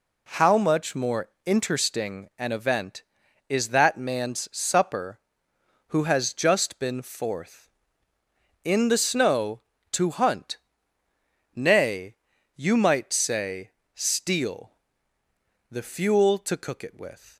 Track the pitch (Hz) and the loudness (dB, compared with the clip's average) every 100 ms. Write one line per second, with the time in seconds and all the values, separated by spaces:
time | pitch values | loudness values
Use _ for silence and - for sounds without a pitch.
0 | _ _ _ - 165 214 190 160 - 135 | _ _ _ 2 4 4 4 0 -2 -4
1 | 123 117 - _ - 208 - 139 - 117 | -2 -2 -6 _ 0 0 0 -2 0 -2
2 | 104 95 98 - 123 113 123 120 95 - | -4 -8 -14 -8 -4 -2 0 -2 -4 -14
3 | _ _ _ _ _ 135 113 131 156 - | _ _ _ _ _ -4 0 4 4 2
4 | 127 127 123 120 - - - 180 190 107 | -6 -4 -4 -6 -10 -8 0 2 2 -4
5 | 92 107 _ _ _ _ _ _ _ 156 | -8 -14 _ _ _ _ _ _ _ -2
6 | 151 139 123 - 160 190 - - 131 127 | 2 0 0 0 2 2 -2 -4 -6 -6
7 | - - 117 92 87 - _ _ _ _ | -10 -8 -6 -6 -10 -20 _ _ _ _
8 | _ _ _ _ _ _ 170 202 233 226 | _ _ _ _ _ _ 0 2 4 2
9 | - 247 240 127 107 110 _ _ _ - | 0 2 2 2 -2 -8 _ _ _ -2
10 | 180 151 240 110 - - _ _ _ _ | -2 2 0 0 -10 -16 _ _ _ _
11 | _ _ _ _ _ - 143 208 127 98 | _ _ _ _ _ -2 4 4 4 -2
12 | 95 _ _ _ _ - 151 233 196 139 | -8 _ _ _ _ -4 0 4 4 2
13 | - - - 113 98 95 95 _ _ - | 0 -4 -2 -2 -4 -6 -12 _ _ -8
14 | 131 - - 180 113 92 - _ _ _ | -4 -4 -2 -2 -2 -6 -16 _ _ _
15 | _ _ _ _ _ _ _ 120 - - | _ _ _ _ _ _ _ -12 -10 -4
16 | 196 208 196 196 - 175 - 127 - - | 2 4 4 2 -2 -6 -6 -12 -14 -14
17 | 90 - - | -16 -16 -20